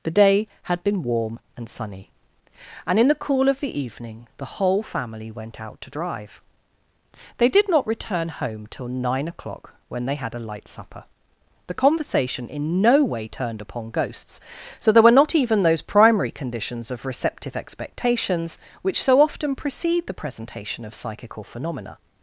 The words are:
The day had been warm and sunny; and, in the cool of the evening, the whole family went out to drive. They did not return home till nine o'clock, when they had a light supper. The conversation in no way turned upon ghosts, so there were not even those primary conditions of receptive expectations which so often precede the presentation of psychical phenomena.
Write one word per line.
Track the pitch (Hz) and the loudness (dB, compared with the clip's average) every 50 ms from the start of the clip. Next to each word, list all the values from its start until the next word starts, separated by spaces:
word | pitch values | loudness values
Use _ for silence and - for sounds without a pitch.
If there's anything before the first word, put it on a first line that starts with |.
| _ | _
The | 165 | 2
day | 170 208 202 196 196 202 220 _ _ _ _ | 4 6 6 8 6 4 0 _ _ _ _
had | - 175 175 _ | -4 -4 -2 _
been | 202 208 190 139 | -2 -2 0 -2
warm | 120 117 117 113 113 113 - _ _ _ | 0 0 0 -2 -2 -6 -10 _ _ _
and | - 117 - | -10 -8 -8
sunny; | - - 117 104 98 95 95 _ _ _ _ _ _ _ _ _ _ - - - - - - | -6 -6 -6 -8 -8 -12 -14 _ _ _ _ _ _ _ _ _ _ -20 -20 -20 -18 -10 -2
and, | - 180 208 | 0 4 4
in | 240 | 6
the | 269 302 - | 4 4 2
cool | - - 277 262 262 269 | 0 0 2 4 4 2
of | 269 - | 2 0
the | - 254 - 143 | -4 -4 -4 -4
evening, | 135 117 - - 120 117 110 110 113 - _ | -6 -6 -8 -12 -12 -12 -12 -14 -18 -20 _
the | - 131 - - | -12 -12 -12 -4
whole | - 196 185 190 202 | 0 2 2 2 2
family | 220 - - 156 123 110 110 110 110 110 | -2 -4 -6 -6 -6 -6 -8 -10 -10 -8
went | 104 113 110 113 - - | -8 -8 -10 -10 -10 -10
out | 110 107 104 _ | -12 -12 -12 _
to | - 131 | -16 -10
drive. | - 147 170 180 139 110 107 104 - - _ _ _ _ _ _ _ _ _ _ _ _ _ _ - - - - - | -8 -6 -6 -6 -6 -8 -10 -14 -18 -20 _ _ _ _ _ _ _ _ _ _ _ _ _ _ -20 -20 -20 -20 0
They | - 233 | 2 2
did | 254 - 392 403 - | 4 6 4 4 4
not | 349 294 - | 2 2 2
return | 208 220 - - - 208 170 165 170 | 0 -2 -2 -2 -2 -2 -2 -2 -4
home | 147 - 151 120 110 107 107 | -4 -4 -4 -4 -4 -8 -10
till | - - - 127 | -12 -10 -8 -6
nine | 120 127 127 127 123 131 135 147 | -4 -4 -2 0 0 0 0 -2
o'clock, | 165 170 - - - 98 - - - _ _ _ _ | -4 -8 -8 -10 -10 -10 -10 -14 -20 _ _ _ _
when | 123 123 120 | -6 -4 -2
they | 131 143 | -2 -4
had | 143 135 113 - | -4 -4 -6 -6
a | 120 | -8
light | 117 110 107 104 _ | -8 -8 -10 -10 _
supper. | - - - - - - 98 - _ _ _ _ _ _ _ _ _ _ _ _ | -10 -10 -10 -10 -14 -16 -16 -16 _ _ _ _ _ _ _ _ _ _ _ _
The | - 180 | -10 -4
conversation | - - 285 320 320 302 - - 156 127 127 - - 123 | 4 4 4 4 4 -2 0 0 0 0 0 -4 -6 -8
in | - - 147 147 156 170 185 | -8 -4 -4 -2 0 2 4
no | 202 226 269 302 294 | 4 6 6 6 4
way | 180 127 113 110 | 2 0 -4 -6
turned | 110 - - 131 117 113 104 | -8 -6 -4 -4 -4 -4 -6
upon | 107 - - 120 113 113 | -10 -8 -8 -8 -8 -4
ghosts, | 110 165 139 107 104 - - - - - - - - - - - - - | -2 -2 -2 -2 -4 -8 -6 -6 -6 -8 -8 -12 -18 -18 -18 -18 -10 0
so | - 220 202 | 2 6 6
there | 226 220 | 8 8
were | 233 | 10
not | 240 269 302 - - | 8 8 6 6 2
even | 311 262 214 226 208 185 | 0 2 2 2 4 4
those | 165 165 156 | 4 2 2
primary | - - - 202 214 226 226 196 143 113 | -2 2 6 6 6 8 6 4 0 -2
conditions | - - 143 123 117 113 - - 123 117 120 - | -4 -6 -6 -4 -4 -4 -6 -6 -6 -6 -6 -6
of | 127 120 - | -8 -6 -4
receptive | 131 127 - - 113 - - - 135 - | -4 -2 0 -2 -2 -2 -4 -10 -6 -6
expectations | 120 - - - - - - _ - - 247 240 233 - - 185 165 165 165 - - - - - - - | -8 -8 -8 -8 -8 -10 -10 _ -2 0 0 0 0 0 0 0 0 0 -2 -4 -6 -8 -20 -20 -4 -4
which | 190 - - - | 0 0 2 4
so | - 254 269 | 4 6 6
often | 294 294 - - - 285 269 | 6 4 2 -4 -4 -4 -4
precede | - - 277 - - - 339 339 349 339 | -2 -4 -4 -2 0 0 2 2 0 0
the | - 180 | -4 -8
presentation | - - 139 - - 113 - - 113 104 - - - 117 | -6 -6 -8 -6 -6 -10 -10 -10 -10 -8 -8 -8 -8 -8
of | 107 - | -6 -6
psychical | - - 117 107 - - 110 - 113 101 | -4 -4 -4 -6 -8 -10 -12 -10 -12 -12
phenomena. | - - 120 135 170 165 120 98 90 78 _ _ _ _ _ | -10 -8 -6 -6 -4 -6 -6 -8 -12 -16 _ _ _ _ _